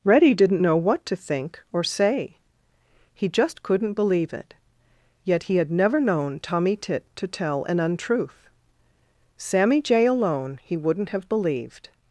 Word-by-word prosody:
Reddy 265 Hz, +9 st, +8 dB
didn't 195 Hz, -4 st, +4 dB
know 165 Hz, -3 st, +4 dB
what 210 Hz, -, +1 dB
to 195 Hz, -, -3 dB
think 145 Hz, -2 st, -6 dB
or 175 Hz, 0 st, 0 dB
say. 200 Hz, +9 st, 0 dB, 0.8 s
He 200 Hz, -, -3 dB
just 230 Hz, -, 0 dB
couldn't 205 Hz, +2 st, 0 dB
believe 185 Hz, -6 st, 0 dB
it, -, -, -12 dB, 0.7 s
yet 175 Hz, -3 st, 0 dB
he 190 Hz, -2 st, 0 dB
had 165 Hz, -2 st, 0 dB
never 195 Hz, -, +3 dB
known 150 Hz, -, 0 dB
Tommy 180 Hz, +4 st, -1 dB
Tit -, -, -5 dB
to 195 Hz, -, -5 dB
tell 150 Hz, -7 st, -4 dB
an 175 Hz, 0 st, -1 dB
untruth. 175 Hz, +8 st, -3 dB, 0.9 s
Sammy 205 Hz, +10 st, +3 dB
Jay 235 Hz, -4 st, +4 dB
alone 155 Hz, -, 0 dB
he 175 Hz, -, -5 dB
wouldn't 160 Hz, +6 st, -2 dB
have 195 Hz, -3 st, -6 dB
believed. 165 Hz, -, -3 dB
190 Hz, 155 wpm, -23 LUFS, 165-210 Hz, 0.9 s, Reddy